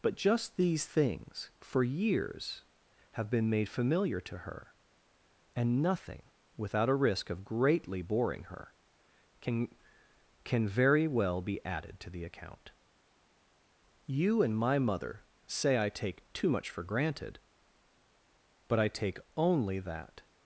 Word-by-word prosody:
But - - +1
just 225 +4 +2
these 170 -4 +3
things, 145 -9 -1
for 130 - +1
years, 180 - -1 0.5
have 110 -2 -5
been 115 -2 +2
made 105 -2 +1
familiar 165 +10 +1
to - - -11
her, - - -12 0.8
and 120 +2 +2
nothing, 180 +2 -1 0.3
without 105 +2 +1
a 135 - +5
risk 135 -9 +2
of 90 +2 -6
greatly 115 - +2
boring 110 +7 -1
her, - - -15 0.7
can 120 -1 -2 0.7
can 115 -3 +1
very 135 +9 +5
well 100 - +1
be 100 +2 -5
added - - -6
to - - -12
the 85 -1 -9
account. 85 - -14 1.4
You 190 +11 +3
and 110 -1 +2
my 125 +5 +3
mother 105 -9 -2 0.2
say 135 -3 +2
I 105 -2 +2
take 100 -2 -7
too - - +1
much - - -1
for - - -7
granted; 125 - -2 1.3
but 115 - +3
I 110 - +5
take 105 -3 -4 0.2
only 150 - +2
that." 85 -3 -10
120 Hz, 135 wpm, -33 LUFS, 105-145 Hz, 1.4 s, a